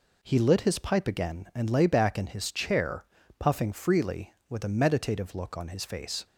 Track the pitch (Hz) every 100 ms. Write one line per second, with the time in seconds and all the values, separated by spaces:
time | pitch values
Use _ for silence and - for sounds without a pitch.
0 | _ _ - 131 117 185 - - - 185
1 | - 98 85 85 95 123 113 127 175 131
2 | 107 - 92 101 - - - 185 78 73
3 | _ _ _ _ 147 - 110 - - 185
4 | 98 90 95 _ _ 113 104 104 147 151
5 | - 101 95 95 90 92 82 95 - 85
6 | 69 - -